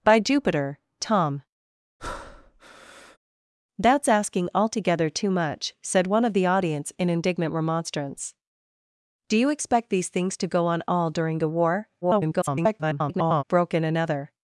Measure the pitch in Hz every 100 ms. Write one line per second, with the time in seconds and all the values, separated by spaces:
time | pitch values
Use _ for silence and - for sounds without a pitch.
0 | - 226 202 285 190 160 139 143 _ _
1 | - 208 156 139 _ _ _ _ _ _
2 | - - - - _ _ - - - -
3 | - _ _ _ _ _ _ - 220 285
4 | - 214 208 190 175 185 220 220 180 165
5 | 160 - 202 185 156 123 - _ - 190
6 | 185 214 240 196 180 190 180 151 147 -
7 | 180 170 180 175 160 160 160 165 165 151
8 | 139 - - _ _ _ _ _ _ _
9 | _ _ _ 220 269 294 - 240 - 190
10 | 175 185 185 - 175 180 170 170 - 175
11 | 165 160 160 160 156 165 165 185 214 _
12 | 175 202 160 170 175 143 165 - 156 147
13 | 147 180 165 160 135 175 175 170 160 165
14 | 165 143 143 _